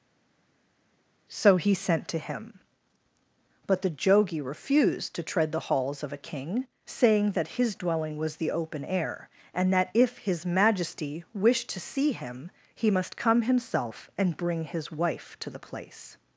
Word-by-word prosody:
So 200 -3 +6
he 200 +3 +3
sent 170 -3 -1
to 165 - -2
him. 220 +7 -8 1.1
But 190 -1 +2
the 190 - +1
jogi 190 +2 +3
refused 250 - +1
to 170 - -4
tread 160 -1 0
the 160 - -3
halls 140 +2 0
of 150 -1 -6
a - - -6
king, 165 - -5 0.2
saying 210 -4 +3
that 185 +5 -3
his 235 -5 +2
dwelling 160 -4 -2
was 155 0 -4
the 160 - -1
open 160 -3 -4
air, 185 -3 -3 0.3
and 185 +1 +2
that 185 0 +3
if 245 +2 +4
his 180 -4 -3
Majesty 175 -5 +1
wished 235 +4 +3
to 190 - -5
see 285 - 0
him 125 - -9 0.2
he 220 - +1
must 185 -2 -1
come 230 0 +4
himself 230 - -1
and 185 -5 +1
bring 170 -2 -2
his 160 +1 -6
wife 165 0 -3
to - - -5
the - - -12
place. - - -13
180 Hz, 160 wpm, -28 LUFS, 160-210 Hz, 1.1 s, So